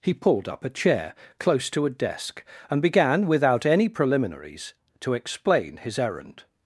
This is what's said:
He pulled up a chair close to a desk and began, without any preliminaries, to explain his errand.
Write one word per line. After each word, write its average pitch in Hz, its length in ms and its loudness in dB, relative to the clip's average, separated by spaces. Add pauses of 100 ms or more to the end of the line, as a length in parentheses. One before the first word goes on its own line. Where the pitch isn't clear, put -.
He 185 120 0
pulled 117 360 0
up - 160 -12
a 131 40 -6
chair 107 440 -2 (260)
close 147 300 0
to 147 160 -2
a 139 60 -2
desk - 520 -8 (260)
and 147 120 0
began, 170 460 2
without 139 380 4
any 180 220 4
preliminaries, 90 880 -2 (280)
to 127 120 -4
explain 120 640 -2
his 110 220 -6
errand. 95 440 -6 (220)